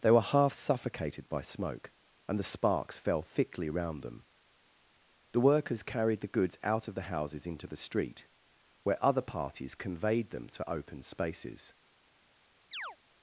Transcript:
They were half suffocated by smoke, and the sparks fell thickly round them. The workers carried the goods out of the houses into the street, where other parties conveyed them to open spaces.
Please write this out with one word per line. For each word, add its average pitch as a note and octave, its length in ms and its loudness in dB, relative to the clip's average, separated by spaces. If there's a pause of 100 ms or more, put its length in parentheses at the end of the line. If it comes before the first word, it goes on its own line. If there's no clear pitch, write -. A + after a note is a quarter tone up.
They A2 100 8
were A2+ 180 8
half C#3+ 220 6
suffocated - 760 -2
by D2 120 -2
smoke, C#2+ 520 -6 (340)
and G#2 100 0
the G2+ 140 0
sparks - 460 2
fell E2+ 240 0
thickly - 480 -2
round D#2+ 340 -4
them. A1+ 220 -12 (1080)
The A#2+ 80 6
workers C#3 420 4
carried A2+ 380 0
the G2+ 120 -8
goods F#2 300 2
out A2 240 0
of G2 80 -10
the F#2 140 -6
houses D2+ 360 -4
into E2 220 -6
the D2 100 -10
street, - 500 -4 (560)
where G2 200 2
other C3 180 4
parties C#2 540 -6
conveyed G#2+ 560 -2
them A#1+ 180 -10
to - 220 -8
open D2 320 -6
spaces. - 680 -6 (1500)